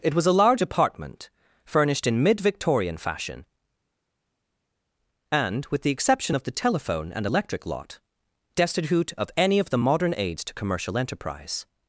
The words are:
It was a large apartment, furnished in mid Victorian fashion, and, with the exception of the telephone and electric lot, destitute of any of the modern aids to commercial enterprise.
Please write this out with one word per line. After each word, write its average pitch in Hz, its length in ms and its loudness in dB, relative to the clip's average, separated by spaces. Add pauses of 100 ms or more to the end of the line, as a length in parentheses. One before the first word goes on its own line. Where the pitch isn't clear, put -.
It 156 140 0
was 165 100 2
a 180 60 4
large 214 320 4
apartment, - 640 -2 (340)
furnished 147 440 0
in 117 160 2
mid 208 180 4
Victorian 127 560 0
fashion, 73 480 -8 (1900)
and, 131 360 0
with - 160 -2
the 143 80 2
exception 175 440 0
of 135 120 -2
the - 60 -4
telephone 90 600 -2
and 104 160 -4
electric 143 400 -2
lot, 71 340 -8 (560)
destitute 170 600 0
of 107 180 -4
any 196 220 4
of 196 140 0
the 123 80 2
modern 160 400 2
aids 87 280 -4
to - 80 -12
commercial 98 460 -4
enterprise. 73 680 -8 (220)